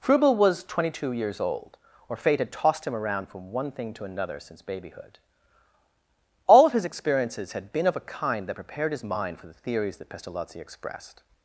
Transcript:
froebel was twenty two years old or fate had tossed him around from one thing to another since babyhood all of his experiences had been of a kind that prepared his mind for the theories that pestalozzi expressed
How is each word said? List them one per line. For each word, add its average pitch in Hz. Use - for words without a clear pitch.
froebel 269
was 196
twenty 165
two 139
years 110
old 87
or 113
fate 147
had 123
tossed -
him 135
around 104
from 92
one 131
thing 117
to 104
another 92
since -
babyhood 87
all 247
of 285
his 214
experiences 127
had 101
been 165
of 180
a -
kind 110
that 95
prepared 151
his 135
mind 101
for 87
the 80
theories 107
that -
pestalozzi 87
expressed -